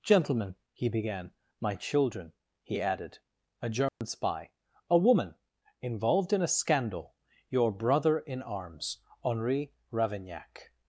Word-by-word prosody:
"Gentlemen," 140 - +4 0.2
he 120 - -1
began, 105 -6 -3 0.3
"my 105 -1 -1
children," 100 - 0 0.3
he - - -3
added. - - -2 0.4
"A 120 - -2
German 120 -1 -1
spy, - - -3 0.4
a 170 - +8
woman, 235 +9 +5 0.4
involved 125 - +1
in 200 - +4
a 170 - +3
scandal 115 - +2 0.4
your 120 -3 +4
brother 140 +9 +3
in 130 -5 -6
arms, 90 -9 -6 0.2
Henri 125 +4 -1 0.2
Ravignac. 105 -6 -4
120 Hz, 120 wpm, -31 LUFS, 100-145 Hz, 0.4 s, a